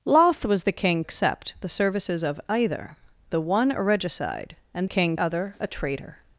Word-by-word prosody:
Loth 330 +2 +6
was 200 -4 +2
the 200 - +3
king 175 -4 +1
accept 160 - -1
the 185 - -7
services 195 -2 +1
of 145 -1 -2
either, 220 -7 -1 0.4
the 165 - +1
one 210 +11 +2
a - - -2
regicide, 185 -4 -1 0.2
and 180 +1 -2
king 180 -4 +1
other 175 +4 -2
a 205 - -3
traitor. 140 -7 -6
185 Hz, 170 wpm, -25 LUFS, 165-205 Hz, 0.4 s, Loth